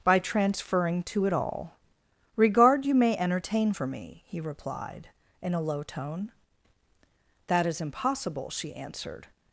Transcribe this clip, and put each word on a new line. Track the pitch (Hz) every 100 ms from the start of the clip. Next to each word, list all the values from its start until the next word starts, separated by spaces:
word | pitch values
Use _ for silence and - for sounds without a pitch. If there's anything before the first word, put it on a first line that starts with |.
"By | - 185
transferring | - 214 196 202 - 180 175 175
to | 175 208
it | 196
all | 165 - - 165 _ _ _ _ _ _
regard | - 220 214 247 277 277
you |
may | 262 233
entertain | 208 175 180 - 220 220
for | 196
me," | 131 131 85 170 _
he | 170
replied, | 156 143 135 131 107 - 160 _ _ _
in | 180
a | 175
low | 156 147
tone. | 147 - 143 165 214 _ _ _ _ _ _ _ _ _ _ _ -
"That | 175 165
is | 156
impossible," | 156 - 254 269 180 143 -
she | - -
answered. | - - - 82 78 - _ _